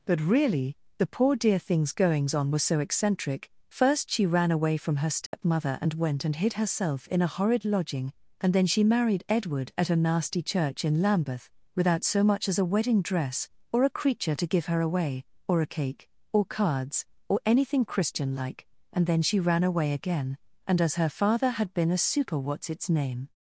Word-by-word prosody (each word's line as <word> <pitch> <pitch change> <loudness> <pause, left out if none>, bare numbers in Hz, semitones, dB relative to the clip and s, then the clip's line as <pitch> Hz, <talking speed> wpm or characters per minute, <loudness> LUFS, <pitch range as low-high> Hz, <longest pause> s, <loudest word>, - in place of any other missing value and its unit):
But 175 -6 +1
really, 155 - +1 0.2
the 195 - +1
poor 260 - +2
dear 220 -5 +3
thing's 160 -5 0
goings 155 -7 +1
on 145 -2 0
were 150 0 +2
so 165 -3 +2
eccentric: 150 -2 -1 0.2
first 275 +3 +2
she 210 - +2
ran 175 -1 +2
away 160 -1 +1
from 155 -1 -2
her 155 +3 -1
stepmother 160 -1 -2
and 160 0 -1
went 160 -3 -2
and 155 -2 -1
hid 215 +8 0
herself 190 -10 -2
in 180 -1 +1
a 175 - +2
horrid 205 +7 0
lodging; 155 -10 -2 0.3
and 185 - +2
then 190 0 +4
she 185 +5 +3
married 220 -3 +3
Edward 170 - -1
at 175 0 +1
a - - +3
nasty 165 +1 +1
church 155 -5 -2
in 155 +2 +1
Lambeth, 155 -12 0 0.2
without 180 -1 +2
so 200 0 +3
much 205 -1 +2
as 185 - +1
a 195 - +3
wedding 210 +2 +2
dress, 155 -9 -2 0.2
or 240 +2 +3
a 275 - +2
creature 235 - 0
to 170 +4 -4
give 170 -4 +2
her 165 0 0
away, 160 -6 -1 0.2
or 175 -3 +2
a 155 - -1
cake, 140 -4 -6 0.2
or 210 -1 +4
cards, 145 -11 -1 0.2
or 200 - +2
anything 255 +3 +3
Christian 145 -9 -2
like; 130 0 -7 0.3
and 175 -1 +1
then 165 -1 +2
she 200 +5 +2
ran 175 -1 +2
away 170 -5 +1
again; 140 -3 -3 0.3
and 180 -2 +2
as 165 -3 +1
her 165 -2 +1
father 225 - +1
had 215 -5 -4
been 170 -1 +1
a 180 - +1
super 180 - +1
what's 145 +4 -5
its 160 +3 -6
name? 135 -5 -1
170 Hz, 200 wpm, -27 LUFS, 150-205 Hz, 0.3 s, then